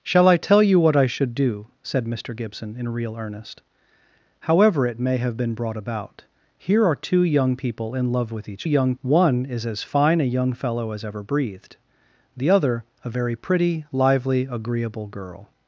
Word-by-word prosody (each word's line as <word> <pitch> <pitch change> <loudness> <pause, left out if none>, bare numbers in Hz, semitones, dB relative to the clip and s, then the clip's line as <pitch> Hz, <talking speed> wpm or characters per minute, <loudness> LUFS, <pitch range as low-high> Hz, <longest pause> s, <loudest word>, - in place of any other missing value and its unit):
"Shall 180 0 +5
I 180 -1 +8
tell 205 +5 +5
you 195 -3 +5
what 160 -2 +4
I 140 -2 +6
should 125 -1 -2
do?" 115 -6 -1 0.2
said 125 -4 -2
Mister 115 +1 -6
Gibson, 110 -1 -9
in 120 -1 -6
real 115 -1 -5
earnest. 110 -1 -10 0.8
"However 165 -5 +4
it 120 -1 -7
may 130 +1 0
have 120 -2 -3
been 120 -2 -2
brought 115 -1 -5
about, 110 -1 -8 0.3
here 215 +2 +3
are 160 - +2
two 180 +5 +1
young 140 -6 +2
people 115 -3 -6
in 125 -1 -1
love 120 -2 -2
with 110 -2 -8
each 100 +10 -8
young. 135 -5 +1
One 135 -3 +3
is 120 -3 -6
as 110 -3 -4
fine 150 +3 +2
a 125 -3 0
young 130 0 0
fellow 120 -3 -4
as 105 0 -8
ever 105 -1 -8
breathed; 115 -5 -4 0.6
the 140 +8 +1
other 125 - +2 0.2
a 125 - -7
very 120 0 -2
pretty, 170 +3 -1
lively, 130 -1 +2
agreeable 115 -3 -5
girl. 95 -3 -13
125 Hz, 190 wpm, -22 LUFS, 115-145 Hz, 0.8 s, I